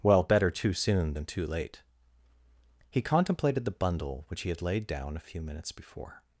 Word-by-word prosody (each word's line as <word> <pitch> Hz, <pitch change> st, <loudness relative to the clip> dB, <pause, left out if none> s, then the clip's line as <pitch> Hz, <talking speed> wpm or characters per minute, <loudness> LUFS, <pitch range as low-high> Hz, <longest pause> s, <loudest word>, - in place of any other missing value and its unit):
Well, 100 Hz, -3 st, +8 dB
better 100 Hz, 0 st, +6 dB
too 110 Hz, +2 st, 0 dB
soon 90 Hz, -5 st, +2 dB
than 75 Hz, 0 st, -6 dB
too 90 Hz, +1 st, -4 dB
late!" 80 Hz, +2 st, -6 dB, 1.1 s
He 130 Hz, -, +1 dB
contemplated 155 Hz, -, +2 dB
the -, -, 0 dB
bundle 85 Hz, -8 st, -3 dB
which -, -, -7 dB
he -, -, -4 dB
had 85 Hz, 0 st, -4 dB
laid 100 Hz, +5 st, -1 dB
down 70 Hz, +2 st, -5 dB
a 80 Hz, -, -8 dB
few 85 Hz, +1 st, -11 dB
minutes 80 Hz, 0 st, -8 dB
before. -, -, -15 dB
90 Hz, 190 wpm, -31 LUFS, 80-105 Hz, 1.1 s, Well